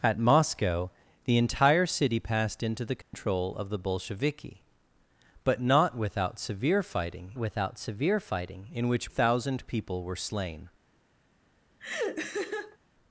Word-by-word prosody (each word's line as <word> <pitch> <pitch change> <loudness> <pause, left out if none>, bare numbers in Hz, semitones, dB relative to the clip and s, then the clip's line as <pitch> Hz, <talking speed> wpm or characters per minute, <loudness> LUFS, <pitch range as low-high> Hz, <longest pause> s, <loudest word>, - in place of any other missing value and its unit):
At 110 -3 +4
Moscow 115 - +4 0.4
the 120 - +5
entire 140 +8 +6
city 135 -8 +2
passed 110 -1 -1
into 115 +2 -2
the 130 +3 -3
control 95 -5 -3
of 100 -1 -6
the 105 - -2
Bolsheviki 100 +10 -3 0.8
but - - +2
not 140 +3 +5
without 105 -1 -2
severe 140 - +1
fighting 90 - -6
without 105 -4 -3
severe 150 - 0
fighting 95 - -7
in 120 0 -1
which 120 -1 0
thousand 120 +2 +1
people 95 -6 -4
were 90 +1 -6
slain. 90 -3 -5
110 Hz, 120 wpm, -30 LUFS, 95-125 Hz, 0.8 s, entire